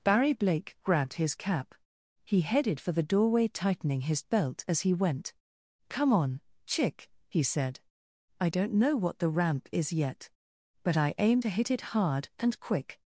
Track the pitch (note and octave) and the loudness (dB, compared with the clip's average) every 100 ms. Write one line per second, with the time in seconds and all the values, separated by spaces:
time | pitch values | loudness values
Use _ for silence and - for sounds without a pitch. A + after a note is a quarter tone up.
0 | - G#3+ C#4+ C4 G3 D#3+ - - - D#3+ | 4 4 2 2 0 0 -4 -8 0 0
1 | C3+ - D#3 - G3 E3 - - _ _ | 0 -2 -4 -2 -4 -4 -4 -16 _ _
2 | _ _ - G3 D#3 B3 B3 C#3+ - E3 | _ _ -2 0 2 0 0 -4 -2 -2
3 | D#3 G3 A3+ A#3 A3+ - G3 F#3 D3 C3+ | 0 2 2 2 0 0 -2 0 -2 -2
4 | C#3 D3+ - A3 C3+ - - E3 F#3+ F3 | -2 -4 0 0 0 -4 -4 -2 0 0
5 | F#3+ C3 - _ _ _ _ _ _ - | 0 -2 -8 _ _ _ _ _ _ -2
6 | C#4+ G#3 C3+ C3 - - - - G#3 - | 2 2 2 -4 -12 -20 -8 -2 -2 -4
7 | - - _ F3 C#3 D#3 C3 C3 _ _ | -20 -20 _ 0 0 0 -2 -6 _ _
8 | _ _ _ _ F3 F3+ G3+ G#3 B3+ C#4+ | _ _ _ _ -2 0 0 2 2 2
9 | F3 - E3 D#3+ E3+ C#3 - F3+ D3+ D#3+ | -2 0 0 2 0 -2 -4 -4 -2 -2
10 | C#3 - - _ _ _ _ _ E3+ D#3 | -2 -4 -18 _ _ _ _ _ 0 2
11 | D3 - G#3 B3 A#3+ F3+ A#3+ B3+ - A3 | 0 2 2 2 0 -2 -2 -4 -2 0
12 | F3 C#3 - - A#3+ - - E3+ - - | 0 0 -4 -2 -2 -2 -4 -4 -4 -20
13 | _ | _